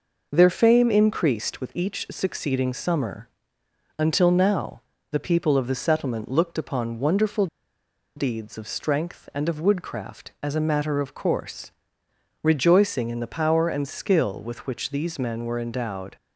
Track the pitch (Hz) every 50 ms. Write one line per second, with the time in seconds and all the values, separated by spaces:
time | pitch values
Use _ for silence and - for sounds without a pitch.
0 | _ _ _ _ _ _ - 151 180 180 - - - 226 233 240 247 240 - 208
1 | 214 214 - - - 151 117 110 - - - - 131 - _ - - 180 - -
2 | - - - - - 185 - - - 147 131 123 131 127 123 - - 175 170 156
3 | 127 104 - - 117 _ _ _ _ _ _ _ _ _ _ _ _ _ _ -
4 | 156 160 151 - 180 175 180 180 185 202 208 151 110 - - - _ _ _ _
5 | _ _ - 143 - - 175 170 - 156 139 135 123 120 131 - - - 156 151
6 | - 135 117 113 107 - 127 151 175 - _ 160 147 - 143 127 117 117 117 113
7 | 131 151 180 196 214 202 - - 196 170 _ _ _ _ _ _ _ _ _ _
8 | _ _ _ - 143 131 113 113 107 107 - 110 107 - - - - 151 143 147
9 | 165 170 - - - - - 143 151 165 160 151 160 196 208 180 - - - 110
10 | 98 - - - - - _ _ - 147 139 156 156 156 151 147 147 151 147 143
11 | 143 135 _ - - 185 143 - - - - - - - _ _ _ _ _ _
12 | _ _ _ _ _ _ _ _ - 156 160 135 - 170 175 190 208 - - 131
13 | 117 117 120 120 117 - - 165 160 156 160 165 165 170 104 147 143 135 - -
14 | - - 190 165 127 104 98 107 101 113 120 - - - 120 - - - 139 143
15 | 156 170 165 - 127 117 113 117 117 117 120 120 120 117 113 127 120 110 98 95
16 | 95 101 - _ _ _ _